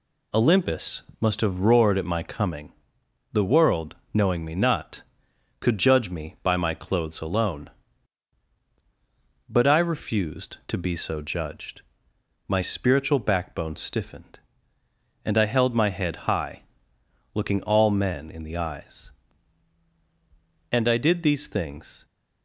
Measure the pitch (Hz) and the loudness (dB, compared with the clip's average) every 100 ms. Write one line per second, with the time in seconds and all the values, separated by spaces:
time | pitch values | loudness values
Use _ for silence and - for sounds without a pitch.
0 | _ _ _ 110 123 190 - 80 - - | _ _ _ 2 4 4 2 -4 -4 -6
1 | - - 113 104 107 90 101 120 110 95 | -10 -2 0 2 0 2 4 6 6 2
2 | 87 85 80 - 98 76 76 _ _ _ | 0 -4 -4 -2 -2 -2 -12 _ _ _
3 | _ _ _ 107 95 147 151 85 78 - | _ _ _ -2 2 4 4 2 -4 -14
4 | _ 107 98 87 80 85 123 92 - - | _ 0 0 0 -4 -2 0 0 -4 -18
5 | _ _ _ _ _ _ - 104 127 131 | _ _ _ _ _ _ -2 2 4 4
6 | 104 85 78 - 92 90 85 82 - 92 | 2 -8 -8 -6 -2 0 0 -4 -2 -2
7 | 80 - 80 101 107 76 71 _ _ _ | -2 -6 -4 0 0 -4 -12 _ _ _
8 | _ _ _ _ _ _ _ _ _ _ | _ _ _ _ _ _ _ _ _ _
9 | _ _ _ _ - 117 127 156 175 160 | _ _ _ _ -2 2 4 2 2 -4
10 | - 107 82 76 - - - 101 90 85 | -2 -2 -2 -6 -14 -16 -6 -4 -2 -4
11 | - 78 76 87 78 78 - - _ _ | -4 -6 -4 -6 -6 -10 -16 -18 _ _
12 | _ _ _ _ - 95 92 - 123 135 | _ _ _ _ -2 -2 -2 0 2 2
13 | 135 139 107 95 85 - 80 80 - 117 | 2 -2 2 0 -2 -6 -4 -4 -4 -4
14 | - - - - _ _ _ _ _ _ | -6 -14 -18 -20 _ _ _ _ _ _
15 | _ _ 110 107 107 131 127 117 104 92 | _ _ -2 0 2 2 2 2 0 0
16 | 90 80 - 95 71 - _ _ _ _ | -4 -4 -2 -2 -4 -10 _ _ _ _
17 | _ _ _ 107 104 98 - 107 110 101 | _ _ _ -6 -2 -2 2 4 4 2
18 | 98 78 78 80 78 85 82 73 - - | 0 -4 -10 -12 -8 -4 -4 -6 -14 -20
19 | - _ _ _ _ _ _ _ _ _ | -20 _ _ _ _ _ _ _ _ _
20 | _ _ _ _ _ _ _ 120 117 117 | _ _ _ _ _ _ _ 0 2 2
21 | 143 175 156 143 - 104 78 73 - - | 2 2 2 0 -2 -4 -4 -8 -16 -20
22 | _ _ _ _ | _ _ _ _